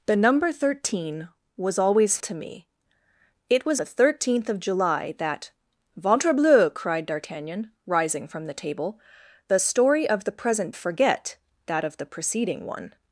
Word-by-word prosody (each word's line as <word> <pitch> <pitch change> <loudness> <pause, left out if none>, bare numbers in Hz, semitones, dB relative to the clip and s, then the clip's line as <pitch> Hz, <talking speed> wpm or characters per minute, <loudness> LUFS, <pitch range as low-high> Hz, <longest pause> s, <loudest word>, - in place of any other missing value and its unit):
The 215 - +4
number 260 +11 +4
thirteen 210 - -3 0.3
was 190 0 -3
always 200 +1 +4
to 205 - -7
me; 190 +2 -13 0.8
it - - +3
was 310 -4 0
the - - 0
thirteenth 250 -3 +2
of 215 -5 -3
July 185 -1 -1
that," - - -5 0.5
"Ventrebleu!" 310 - +5
cried 165 -2 -3
D'Artagnan, 160 +7 -8
rising 160 -4 0
from 160 -1 -10
the 145 - -9
table, 155 +6 -7 0.5
the 190 -1 +4
story 255 +10 +4
of 210 -1 -1
the - - -5
present 220 -6 -1
forget 270 - -1 0.3
that 160 -1 -2
of 155 0 -6
the - - -8
preceding 220 +8 -3
one. - - -11
200 Hz, 145 wpm, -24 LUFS, 165-255 Hz, 0.8 s, Ventrebleu